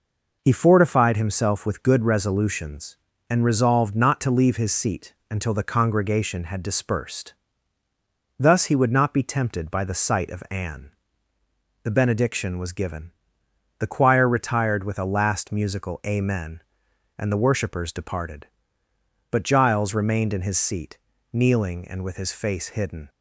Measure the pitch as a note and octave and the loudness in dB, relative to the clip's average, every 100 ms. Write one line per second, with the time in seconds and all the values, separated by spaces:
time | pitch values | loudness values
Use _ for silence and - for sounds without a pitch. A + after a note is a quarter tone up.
0 | _ _ _ _ C#3 B2 E3 F#3 E3+ C3+ | _ _ _ _ 2 4 6 8 6 4
1 | A#2 G#2+ G#2+ - A2 G2+ G#2+ G2+ B2+ C3 | 4 2 -2 0 0 0 -2 0 2 2
2 | A2+ G#2+ G2+ G2 G#2+ - D#2 D2 - - | 2 0 0 0 0 -2 -10 -12 -16 -20
3 | _ _ _ A#2+ A#2+ G#2+ B2 A#2+ A2 G#2 | _ _ _ 0 2 2 4 2 0 2
4 | B2+ D3 C3+ B2 B2+ A#2 A2 - A#2 E2+ | 2 2 0 4 2 2 -2 -2 -2 -6
5 | - _ _ G#2+ A#2 G#2 - A#2+ A2+ G#2+ | -10 _ _ -4 -2 -2 -2 0 2 0
6 | G2+ G#2+ G#2+ F2+ E2+ F#2+ F2+ - - E2+ | 0 -2 -2 -6 -6 -8 -4 -6 -4 -6
7 | B1 - - _ _ _ _ _ _ _ | -4 -12 -14 _ _ _ _ _ _ _
8 | _ _ _ - C#3 F3+ - C#3+ B2 C3+ | _ _ _ 2 4 4 4 2 4 2
9 | C#3+ C#3+ C3 C#3+ B2 F2 D#2+ F#2+ F#2+ F2+ | 2 0 -2 -2 -2 -4 -4 -4 -4 -4
10 | - G#2+ E2+ F#2 - F#2+ F2 C2+ C2+ _ | 0 -2 -2 -8 -8 -8 -8 -10 -18 _
11 | _ _ _ _ _ _ _ _ A#2 G#2+ | _ _ _ _ _ _ _ _ -2 2
12 | B2 A2 A#2+ - G2 F2+ F2+ F#2 F#2 D#2+ | 2 2 0 -2 -6 -4 -6 -4 -6 -6
13 | E2 _ _ _ _ _ _ _ G#2+ - | -14 _ _ _ _ _ _ _ -8 2
14 | C3 C3 B2+ A#2+ - A#2+ A2+ G#2 G2 G2 | 4 6 4 2 0 0 0 0 -2 -4
15 | F#2+ G2+ G#2+ G2+ - G#2 G#2 G2 F#2 F2 | -2 2 0 0 -4 -2 -2 -4 -8 -8
16 | G2+ G#2 G2 G2 D#2+ D#2+ _ _ _ _ | -4 -2 -2 -4 -6 -12 _ _ _ _
17 | _ - G#2+ G#2 B2 C3+ A2 F2 E2 - | _ -6 -2 0 2 0 -2 -6 -6 -8
18 | - F#2 E2 D2+ - _ _ _ _ _ | -8 -8 -8 -12 -20 _ _ _ _ _
19 | _ _ _ A#2 - C3+ B2+ G#2+ G#2 G#2+ | _ _ _ -4 2 4 4 2 0 0
20 | G#2+ A2 A2 G2 F#2+ F#2 - F#2+ D2 - | 0 0 0 -2 -2 -2 -2 -6 -8 -18
21 | _ _ _ A#2 B2+ A#2+ G2 F2 F2+ F#2 | _ _ _ 0 2 2 0 -6 -8 -8
22 | F#2 F2+ F#2+ - G#2+ F#2 - - F#2+ E2 | -6 -6 -8 -4 -4 -4 -6 -6 -4 -6
23 | D2 _ | -14 _